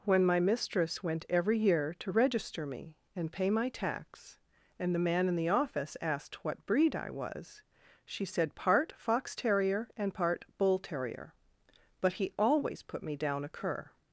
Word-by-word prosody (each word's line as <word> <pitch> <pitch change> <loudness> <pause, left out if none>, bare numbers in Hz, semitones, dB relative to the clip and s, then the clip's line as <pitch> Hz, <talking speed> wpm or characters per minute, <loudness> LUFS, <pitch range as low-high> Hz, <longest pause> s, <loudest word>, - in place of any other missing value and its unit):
When 190 -2 +5
my 180 0 +5
mistress 180 -3 +1
went 165 -1 -3
every 180 +6 +3
year 170 -8 +3
to 190 - -4
register 225 - +2
me 145 +3 -10 0.2
and 165 -2 -4
pay 190 +1 +1
my 225 +4 +2
tax, - - -7 0.4
and 180 -1 0
the - - +1
man 175 +1 +2
in 180 - +1
the 165 0 0
office 180 - 0
asked 150 -2 -4
what 155 - -4
breed 295 +10 +4
I - - -5
was, 425 +1 -9 0.4
she 200 - -5
said 165 -4 -1
part 195 - +3
fox 235 +3 -1
terrier 200 0 +1
and 200 -3 -2
part 175 -1 0
bull 190 -1 +4
terrier; 130 -10 -7 0.6
but 185 -1 +2
he 190 0 -3
always 285 +8 +3
put - - -9
me 150 -1 -5
down 140 -1 -1
a 145 - -6
cur. - - -5
185 Hz, 175 wpm, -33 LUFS, 165-210 Hz, 0.6 s, When